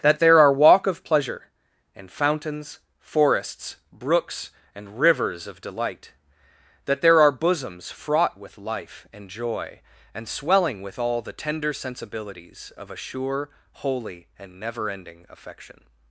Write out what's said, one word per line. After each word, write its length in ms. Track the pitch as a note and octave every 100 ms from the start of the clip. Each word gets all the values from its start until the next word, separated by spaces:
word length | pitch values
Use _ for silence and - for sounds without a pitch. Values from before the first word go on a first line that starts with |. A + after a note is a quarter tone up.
That 180 | D3 D#3
there 200 | E3 E3
are 120 | D3
walk 360 | C#3 D3+ F#3+ G3
of 160 | E3
pleasure, 480 | - D3+ B2+ F#2 _ _ _ _ _
and 160 | G#2+ F#2+
fountains, 680 | - D3 D3+ D#3 D3+ D3 - _ _
forests, 760 | - D#3 D3 A2 - - - - _
brooks, 580 | A2+ B2+ E3+ - - - _ _
and 260 | G2+ G2+ G#2+
rivers 480 | D#3+ C3+ A2 F2 F#2+
of 140 | F2
delight; 520 | G2+ F#2+ A#2 F#2+ - _ _ _ _ _ _ _
that 160 | - C#3
there 200 | E3 E3
are 100 | D3+
bosoms 600 | C3 E3+ E3+ B2 F2+ -
fraught 460 | - - D3+ E3 G2
with 200 | G2 -
life 500 | G2+ A2 F2 - -
and 160 | G#2 G2
joy, 520 | G2 A#2+ G#2 E2+ F2 _ _ _
and 140 | G#2+ A2
swelling 540 | - C#3+ F#3+ E3+ G2+
with 160 | G2 F#2+
all 240 | A#2+ A#2+
the 120 | A2+
tender 380 | - D3+ D#3 D3+
sensibilities 1000 | C#3+ C3 B2 A2 A2+ G#2 F2 F2 - -
of 140 | - G2
a 60 |
sure, 540 | F#2+ - C3 C3+ C3+ C#3+ _ _
holy 540 | - C#3 C3 A2 F2 _ -
and 200 | F#2+ F#2
never 300 | A2 A#2 G#2+
ending 360 | G2 E2+ E2+ F2
affection. 540 | - - E2+ - - _ _ _